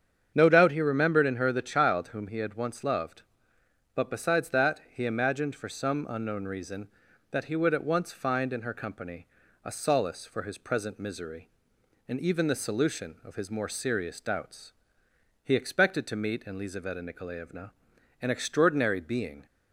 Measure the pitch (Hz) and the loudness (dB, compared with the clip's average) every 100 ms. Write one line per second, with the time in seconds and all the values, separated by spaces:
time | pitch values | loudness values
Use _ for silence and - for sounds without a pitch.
0 | _ _ _ 147 160 165 170 147 151 139 | _ _ _ 6 10 10 8 4 0 2
1 | 160 156 139 123 127 123 - 143 139 90 | 4 4 4 2 0 0 0 4 4 4
2 | 87 110 101 110 107 101 120 - 139 104 | -2 -8 -6 -4 -6 -4 -6 -4 -2 -2
3 | 80 - _ _ _ _ _ _ _ - | -4 -12 _ _ _ _ _ _ _ -6
4 | 123 117 - 165 - 131 139 - - - | -4 -4 0 0 2 2 2 0 -14 -6
5 | 120 113 131 135 147 - - - 135 143 | -4 0 0 0 -4 -6 -12 -4 -2 -2
6 | - 113 110 104 95 95 87 98 104 _ | -4 -6 -4 -4 -6 -6 -8 -10 -12 _
7 | _ _ _ 143 - 160 165 151 139 170 | _ _ _ -6 -4 0 2 2 2 0
8 | 175 - 135 127 131 123 117 110 110 - | -2 -4 0 0 0 -4 -6 -6 -8 -8
9 | 90 82 - _ _ _ - - - 143 | -10 -12 -16 _ _ _ -12 -4 2 2
10 | 92 - - 113 98 95 - 123 104 95 | 2 -4 -10 -8 -8 -12 -2 -2 -2 -6
11 | 101 95 82 80 85 _ _ _ _ _ | -8 -6 -10 -10 -16 _ _ _ _ _
12 | - 131 170 170 160 135 - 107 156 - | -8 -2 0 2 0 0 -2 2 0 0
13 | 85 80 - - 95 110 101 - 135 110 | -12 -12 -12 -8 -6 -4 -4 -4 -2 -2
14 | 85 - - 95 - - - _ _ _ | -2 -6 -4 -4 -4 -18 -20 _ _ _
15 | _ _ _ _ - 127 - - 190 165 | _ _ _ _ 0 0 2 2 2 2
16 | 117 107 107 117 - 95 101 95 92 87 | -6 -4 -4 -4 -8 -8 -8 -6 -6 -6
17 | 87 - 90 87 82 87 98 _ _ _ | -8 -10 -10 -8 -10 -12 -14 _ _ _
18 | _ _ 123 123 - 151 170 147 113 95 | _ _ -4 -2 -2 4 4 6 2 0
19 | 82 120 87 71 - _ _ | -2 -4 -4 -10 -20 _ _